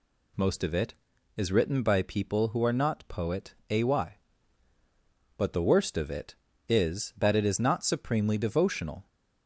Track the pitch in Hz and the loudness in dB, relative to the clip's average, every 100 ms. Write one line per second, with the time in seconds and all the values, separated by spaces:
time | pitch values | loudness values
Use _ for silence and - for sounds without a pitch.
0 | _ _ _ - 98 - 87 85 113 - | _ _ _ -2 0 0 -2 -2 -4 -8
1 | _ _ _ - 92 98 - 135 110 98 | _ _ _ -6 2 2 2 0 2 0
2 | 92 101 98 104 113 113 117 120 147 - | 0 -4 -2 0 0 0 0 0 -2 -4
3 | - - 85 95 - _ _ 110 120 139 | -10 -6 -4 -4 -8 _ _ 0 2 0
4 | 85 - _ _ _ _ _ _ _ _ | -2 -10 _ _ _ _ _ _ _ _
5 | _ _ _ - 98 90 90 180 - 85 | _ _ _ -4 -2 0 4 2 2 -6
6 | 73 73 - - _ _ - 113 82 92 | -4 -8 -10 -20 _ _ 0 2 2 -2
7 | - - 104 107 104 95 123 175 - 170 | -10 -2 2 2 2 0 0 0 -2 -4
8 | - 113 104 107 110 151 190 - 78 71 | -2 0 0 0 0 2 0 -2 -8 -10
9 | - _ _ _ | -18 _ _ _